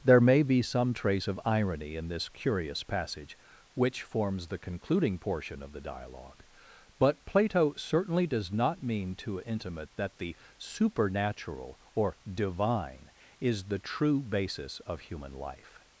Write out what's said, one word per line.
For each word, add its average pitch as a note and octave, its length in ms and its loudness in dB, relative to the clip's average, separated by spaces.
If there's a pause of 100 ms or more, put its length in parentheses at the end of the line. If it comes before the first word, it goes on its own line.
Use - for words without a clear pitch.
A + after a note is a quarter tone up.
There B2+ 180 10
may B2+ 200 8
be C3 200 4
some B2 320 0
trace G2 340 2
of G2 180 -2
irony F2 500 0
in E2 120 -6
this E2+ 200 -6
curious F2+ 560 -2
passage, D#2 540 -6 (380)
which B2+ 260 0
forms F#2+ 460 -2
the F#2 100 -6
concluding G2 640 -2
portion D#2 420 -6
of D2 120 -14
the C#2+ 80 -10
Dialogue. C2+ 640 -12 (540)
But C#3 280 2
Plato F#3 500 4
certainly F3+ 500 0
does A2 260 -2
not B2 300 0
mean G#2 360 -2
to G2 240 -6
intimate F#2 560 -6
that G2 200 -6
the E2+ 180 -6 (220)
supernatural G2+ 1200 -2 (140)
or G2+ 240 0 (140)
divine F#2+ 800 -2 (280)
is A2 260 -2
the G2+ 140 -2
true D3 420 0
basis G2 600 -4
of E2 200 -8
human C#2 320 -10
life. C2+ 480 -12 (180)